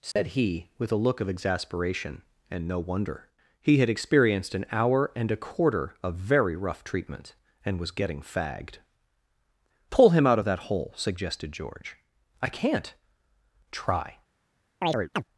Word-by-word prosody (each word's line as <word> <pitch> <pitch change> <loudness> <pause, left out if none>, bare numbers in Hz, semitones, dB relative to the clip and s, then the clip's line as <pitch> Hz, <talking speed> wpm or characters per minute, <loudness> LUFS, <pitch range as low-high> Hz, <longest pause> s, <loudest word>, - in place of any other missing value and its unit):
said - - -1
he, 90 -10 -1
with 115 -1 -4
a 110 -1 +1
look 125 -1 +1
of 105 - -2
exasperation, 90 -1 -3 0.3
(and 85 -2 -6
no 90 0 -2
wonder; 90 +4 -5 0.3
he 150 -1 +6
had 125 -3 +5
experienced 110 -4 +3
an 95 - -3
hour 125 +6 +3
and 115 -2 -2
a 110 - 0
quarter - - 0
of 90 -2 -4
very 95 - +3
rough 90 +1 -6
treatment, - - -8 0.3
and 95 -3 -3
was 85 0 -5
getting 90 -6 -4
fagged). - - -6 1.1
"Pull 250 -3 +10
him 160 -5 +6
out 120 -3 +6
of 110 - 0
that 95 -3 -2
hole," - - -3
suggested 90 -6 -4
George. - - -11 0.4
"I - - 0
can't." - - -2 0.8
"Try." - - -3
100 Hz, 145 wpm, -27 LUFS, 90-120 Hz, 1.1 s, Pull